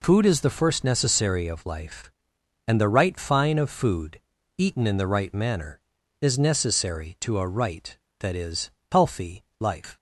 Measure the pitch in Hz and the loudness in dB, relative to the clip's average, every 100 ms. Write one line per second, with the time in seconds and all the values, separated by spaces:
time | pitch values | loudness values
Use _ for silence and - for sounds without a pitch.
0 | - 196 208 160 139 - 165 - 127 123 | 6 6 6 4 0 2 0 2 0 0
1 | - - 104 92 85 82 87 80 80 - | 2 2 0 0 -4 -6 -8 -8 -10 -16
2 | - _ _ _ _ _ - 113 104 117 | -20 _ _ _ _ _ 0 2 4 4
3 | 185 - - 139 147 156 143 - 123 85 | 2 -2 0 0 2 0 -2 -2 -2 -2
4 | 80 - _ _ _ - 190 127 113 98 | -6 -14 _ _ _ -2 -2 0 0 0
5 | 95 101 95 101 117 101 78 - _ _ | 0 0 -2 -4 -4 -4 -8 -16 _ _
6 | _ _ 143 127 147 147 120 - 95 80 | _ _ -2 2 0 2 0 -2 -4 -6
7 | 80 - - 101 92 101 113 80 - - | -10 -8 -4 -2 -2 -2 -4 -4 -16 -20
8 | _ _ 98 90 85 82 - _ _ 185 | _ _ -6 -4 -6 -8 -8 _ _ 4
9 | 165 - 90 92 _ _ 110 82 - - | 4 0 -10 -10 _ _ -4 -4 -12 -20